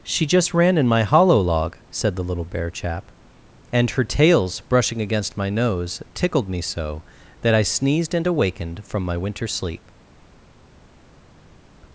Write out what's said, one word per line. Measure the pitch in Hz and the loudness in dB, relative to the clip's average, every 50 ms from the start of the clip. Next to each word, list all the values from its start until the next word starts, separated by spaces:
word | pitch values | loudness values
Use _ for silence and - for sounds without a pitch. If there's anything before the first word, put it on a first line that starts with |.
| _ | _
"She | - - - 160 | -6 -2 -2 0
just | 143 180 185 165 - - | 2 2 2 2 2 2
ran | 170 170 180 185 | 4 4 4 4
in | 165 131 | 4 4
my | 120 117 113 110 | 4 4 4 2
hollow | 95 147 160 185 190 151 107 | 4 4 4 6 6 6 4
log," | 92 87 82 80 80 82 - - - - | 4 2 2 0 0 -2 -6 -12 -20 -14
said | - - - 107 90 | -8 -2 -2 -2 -2
the | 92 90 | -2 -4
little | 90 87 85 82 | -4 -4 -4 -4
bear | 85 - 87 85 85 | -6 -6 -6 -6 -6
chap, | - - - 87 82 87 - - - - - - - - - - - - - - | -6 -6 -6 -6 -6 -6 -10 -16 -20 -20 -20 -20 -20 -20 -20 -20 -20 -20 -12 -2
"and | - 120 120 120 | 0 0 0 0
her | - - 120 | 0 -2 -2
tails, | - - - 151 170 180 123 92 92 - - | 0 2 2 4 6 6 4 2 0 -4 -10
brushing | - - 127 127 117 - 117 113 | -4 0 2 2 2 0 -2 -4
against | 107 98 110 107 104 - - | -2 -2 -2 -2 -2 -4 -4
my | 107 98 98 | -4 -4 -2
nose, | 101 110 123 120 98 87 87 87 - - - - - | 0 0 0 0 0 -2 -4 -6 -8 -12 -14 -14 -4
tickled | - - 180 - 147 104 95 | -4 -2 0 0 0 -2 0
me | 92 87 | -4 -6
so | 87 - - 87 80 76 76 78 - - - - - - - - | -6 -6 -6 -6 -6 -6 -6 -8 -12 -16 -20 -20 -20 -20 -18 -2
that | - 117 110 | 0 2 2
I | 110 104 | 2 2
sneezed | - - - 135 139 147 160 170 - - | 0 -2 -2 0 0 2 0 0 -2 -2
and | 170 160 | -2 -2
awakened | 180 175 151 107 95 - - 85 85 87 95 101 | 0 0 2 0 0 -2 -4 -8 -8 -8 -10 -10
from | - - 101 92 | -6 -4 -4 -2
my | 90 87 | -2 -2
Winter | 87 90 104 104 - 117 | -2 -4 -4 -4 -6 -6
sleep." | 107 - - 98 87 82 - - - - - - _ - - - - - - - - - - - - - - - - - - - - - - - - - - - - - - - - - - - - | -6 -6 -6 -6 -6 -8 -10 -14 -20 -20 -20 -20 _ -20 -20 -20 -20 -20 -20 -20 -20 -20 -20 -20 -20 -20 -20 -20 -20 -20 -20 -20 -20 -20 -20 -20 -20 -20 -20 -20 -20 -20 -20 -20 -20 -20 -20 -20 -20